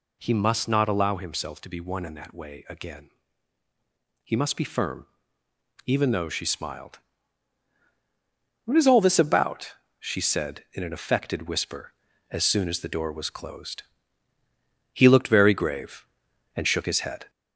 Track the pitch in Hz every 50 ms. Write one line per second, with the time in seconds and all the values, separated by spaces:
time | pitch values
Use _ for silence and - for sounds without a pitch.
0 | _ _ _ _ - - 117 104 98 110 113 - - - 113 107 107 107 101 101
1 | 98 101 101 87 87 85 78 - - 80 78 - - - 85 85 85 90 92 95
2 | 90 80 78 78 78 80 - 85 78 73 73 73 - - 87 - - 85 76 73
3 | 73 _ _ _ _ _ _ _ _ _ _ _ _ _ _ _ _ _ _ _
4 | _ _ _ _ _ _ 110 117 143 143 - - 151 - - - 101 76 67 69
5 | 69 _ _ _ _ _ _ _ _ _ _ _ _ _ _ - _ - 131 139
6 | 143 131 110 92 85 78 - - - - - - 82 73 67 65 65 71 - -
7 | _ _ _ _ _ _ _ _ _ _ _ _ _ _ _ _ _ _ _ _
8 | _ _ _ _ _ _ _ _ _ _ _ _ _ 220 262 320 285 269 254 233
9 | 180 185 - - 151 151 170 175 - - - - - - - _ _ _ _ _
10 | - - - 92 - - - 87 76 73 73 - - _ _ 95 90 85 82 -
11 | - - 127 104 - - 95 80 82 80 82 - - _ - 69 - - _ _
12 | _ _ _ _ _ _ - 87 - - - 104 95 85 82 - - 82 - 82
13 | 80 78 78 78 78 - _ - - 73 69 71 76 - - - - _ _ _
14 | _ _ _ _ _ _ _ _ _ _ _ _ _ _ _ _ _ _ _ -
15 | 135 127 131 127 - - 113 104 101 104 101 - 87 78 71 67 67 - - -
16 | _ _ _ _ _ _ _ _ _ _ _ - - - - 90 - - 82 -
17 | - 71 60 - - - _ _ _ _ _